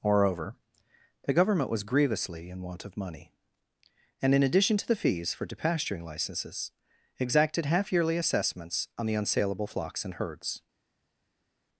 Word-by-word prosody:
Moreover, 100 -5 +2 0.7
the - - +1
government 180 -4 +4
was 110 -3 -1
grievously 105 - 0
in 90 0 -9
want 90 +1 -9
of 100 -1 -13
money, 90 -6 -8 0.9
and 135 0 +4
in 140 - +6
addition 190 +10 +5
to - - -4
the 235 - +4
fees 85 - 0
for - - -6
depasturing 155 - -2
licenses, 80 -1 -4 0.5
exacted 150 +5 +3
half 180 +6 +2
yearly 165 -2 +3
assessments 85 - 0
on 115 - -3
the 110 - 0
unsaleable 105 -1 0
flocks - - -4
and - - -6
herds. - - -5
110 Hz, 140 wpm, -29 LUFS, -, 0.9 s, in